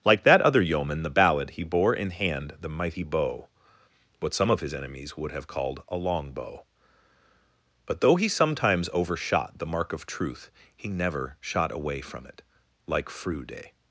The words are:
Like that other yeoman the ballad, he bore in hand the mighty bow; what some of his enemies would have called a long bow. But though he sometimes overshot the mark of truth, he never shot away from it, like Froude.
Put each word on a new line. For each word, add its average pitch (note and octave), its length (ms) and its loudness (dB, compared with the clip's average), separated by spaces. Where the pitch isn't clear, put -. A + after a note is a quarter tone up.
Like G#2+ 200 6
that E3 180 8
other C#3 200 6
yeoman D#2 420 0
the D#2 60 -4
ballad, D2+ 420 4
he F2 120 -8
bore F2 300 2
in G2 160 -4
hand D2+ 500 -4
the D#2+ 100 -8
mighty E2+ 340 -6
bow; D2 440 -2
what D#2 140 -4
some G2 160 2
of G#2+ 100 2
his D2 140 -6
enemies C#2 420 -10
would D2+ 160 -6
have C#2+ 160 -8
called C2+ 400 -6
a F2+ 100 -6
long F2 340 -2
bow. B1 340 -10
But - 160 -4
though C3+ 140 8
he G3 120 0
sometimes A#2+ 680 2
overshot F2 640 -2
the - 80 -6
mark E2 280 -4
of D2+ 120 -10
truth, - 440 -6
he - 120 -12
never E2+ 520 -4
shot E2 320 -2
away D2 300 -4
from B1+ 240 -12
it, - 160 -20
like D2+ 220 -2
Froude. - 640 -8